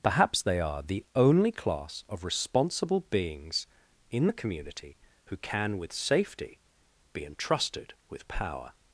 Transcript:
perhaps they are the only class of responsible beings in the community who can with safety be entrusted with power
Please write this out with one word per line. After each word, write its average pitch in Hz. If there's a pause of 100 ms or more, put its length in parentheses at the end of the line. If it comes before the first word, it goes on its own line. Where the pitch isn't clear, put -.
perhaps 110
they 90
are 76
the 92 (100)
only 160
class 76
of 87
responsible 170 (100)
beings 82 (420)
in 131
the 214
community 73 (280)
who 98
can 104
with 85
safety - (540)
be 73
entrusted - (160)
with -
power 69 (220)